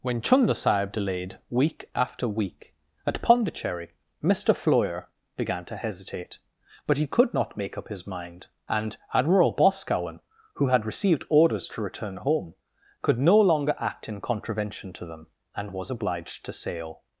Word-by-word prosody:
"When 125 -2 -2
Chunda 255 - +5
Sahib 100 -1 +2
delayed 95 -3 -4
week 135 +6 0
after 125 0 -1
week 105 -7 -5 0.3
at - - -2
Pondicherry, 185 - +2 0.3
Mister - - +3
Floyer - - +1 0.3
began 90 -1 -2
to - - -8
hesitate, 95 -5 -6 0.5
but 150 - +3
he 150 - +1
could 235 - +3
not - - -1
make 100 -2 -5
up - - -7
his 100 -3 -6
mind, 90 -2 -9 0.2
and 110 0 -2 0.2
Admiral 175 +7 +4
Boscawen, 195 0 +2 0.4
who 140 - +1
had 125 -4 +3
received 170 - +3
orders 160 +1 +5
to 110 - -6
return 100 0 -6
home, 140 - -1 0.5
could 120 - +2
no 175 +10 +7
longer 155 -8 +4
act - - -4
in 105 -2 -7
contravention 105 -3 -4
to - - -9
them, 80 -1 -13 0.3
and 100 0 -5
was 95 +6 -4
obliged 90 -8 -4
to - - -5
sail. 80 -1 -3
110 Hz, 155 wpm, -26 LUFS, 95-150 Hz, 0.5 s, no